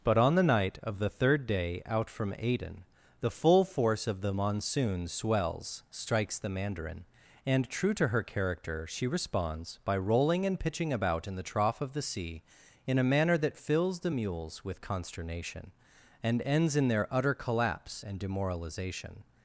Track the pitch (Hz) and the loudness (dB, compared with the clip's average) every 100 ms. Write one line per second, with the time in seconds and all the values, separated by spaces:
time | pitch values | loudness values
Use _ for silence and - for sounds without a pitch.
0 | - 107 127 175 175 113 95 - - 98 | 4 4 6 6 6 4 2 -4 -8 -2
1 | 101 - 131 147 117 98 87 87 - 110 | -2 2 4 4 2 0 0 -4 -2 -2
2 | 110 - 101 - 117 123 85 87 - _ | -2 -4 -4 -2 -2 -2 -4 -10 -18 _
3 | - _ 117 - 156 185 185 - 113 107 | -20 _ -4 2 6 6 6 2 2 2
4 | - 95 101 98 101 104 - 147 120 90 | -2 -2 -2 0 0 0 -2 0 0 0
5 | 85 - 110 107 82 82 - - _ - | -4 -4 0 2 0 -4 -10 -14 _ -14
6 | - 110 104 - 104 95 101 87 80 82 | -2 0 0 -4 -4 -2 -4 -4 -8 -10
7 | 87 - - - - 131 131 - 190 214 | -14 -20 -20 -8 0 2 2 0 0 2
8 | 139 113 98 - 95 85 - 80 80 - | 2 2 0 0 0 -2 -4 -6 -6 -4
9 | 123 175 - 101 82 80 82 - - 98 | -2 -2 -2 -2 -2 -4 -10 -8 -2 -2
10 | 95 117 147 175 190 185 160 - 160 120 | 4 4 4 2 0 -2 -4 -2 -2 0
11 | 95 82 101 92 - 107 107 - 139 147 | 0 0 -2 -8 -4 0 0 0 -6 -6
12 | - 107 85 82 _ - - _ - 131 | -6 -6 -6 -10 _ -20 -20 _ 0 2
13 | 127 143 165 170 151 - - 151 185 175 | 4 4 4 2 0 -4 0 2 2 -2
14 | 180 135 104 85 80 - 98 92 - 95 | -2 -2 -2 -2 -6 -8 -8 -8 -4 -4
15 | 85 - 82 85 85 87 87 _ _ - | -4 -8 -6 -6 -8 -10 -14 _ _ -20
16 | - - 113 120 - 151 165 143 131 107 | -20 -4 0 0 2 2 4 4 2 2
17 | - 131 139 127 - 117 117 80 - - | 2 0 0 0 -2 0 0 -2 -10 -12
18 | 107 95 95 98 95 87 82 87 92 - | -8 -6 -4 -2 -2 -2 -6 -6 -6 -6
19 | 82 90 - _ | -12 -16 -20 _